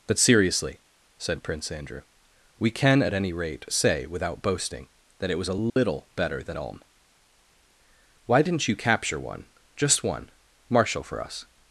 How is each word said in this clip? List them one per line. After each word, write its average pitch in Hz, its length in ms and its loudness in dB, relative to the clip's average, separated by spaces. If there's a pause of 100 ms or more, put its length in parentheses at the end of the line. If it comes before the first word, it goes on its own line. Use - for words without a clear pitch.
"But 107 120 2
seriously," 95 640 4 (360)
said 82 260 -4
Prince 78 280 -6
Andrew, 73 300 -10 (560)
"we 113 140 2
can 135 320 4
at 90 100 0
any 98 200 -2
rate 82 360 -6
say 69 380 2
without 85 340 -6
boasting 92 480 -4 (300)
that 92 100 -4
it 82 80 -2
was 90 120 -4
a 95 120 -2
little 110 560 0
better 76 260 -4
than 82 160 -10
Ulm..." 65 260 -10 (1400)
"Why 131 180 4
didn't 165 240 0
you 113 80 0
capture 101 460 0
one, 50 260 -12 (300)
just 143 260 2
one, 76 260 -4 (400)
marshal 110 360 2
for 55 180 -8
us?" - 240 -12 (240)